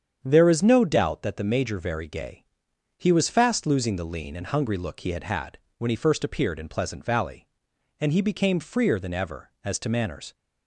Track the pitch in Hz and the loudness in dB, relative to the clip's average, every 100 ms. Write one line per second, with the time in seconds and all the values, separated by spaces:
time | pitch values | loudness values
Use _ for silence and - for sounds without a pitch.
0 | _ _ 131 151 170 160 202 254 196 139 | _ _ 4 6 8 6 6 6 4 2
1 | 85 78 - - 101 123 120 101 87 80 | 0 -2 -6 -4 -2 0 -2 -4 -4 -6
2 | 80 80 60 - _ _ _ _ _ _ | -6 -8 -10 -14 _ _ _ _ _ _
3 | 180 170 - - 240 214 156 139 113 92 | 4 4 4 2 2 0 0 0 0 -4
4 | 82 85 73 82 85 147 127 95 87 - | -4 -6 -8 -10 -4 -2 -2 -2 -4 -6
5 | 92 85 87 92 67 - _ _ 120 113 | -6 -6 -4 -6 -6 -16 _ _ -4 0
6 | 160 151 - - 113 76 78 - 90 80 | 0 0 -4 -2 -2 -2 -8 -6 -6 -6
7 | 95 117 80 65 _ _ _ _ _ _ | -2 -2 -2 -10 _ _ _ _ _ _
8 | 151 170 202 - 196 180 - 247 226 104 | 0 0 0 0 0 0 -2 0 0 0
9 | 90 87 92 71 - _ 101 95 - 120 | -2 -4 -4 -8 -16 _ -8 -6 -2 -2
10 | 107 71 - _ _ _ | -2 -6 -16 _ _ _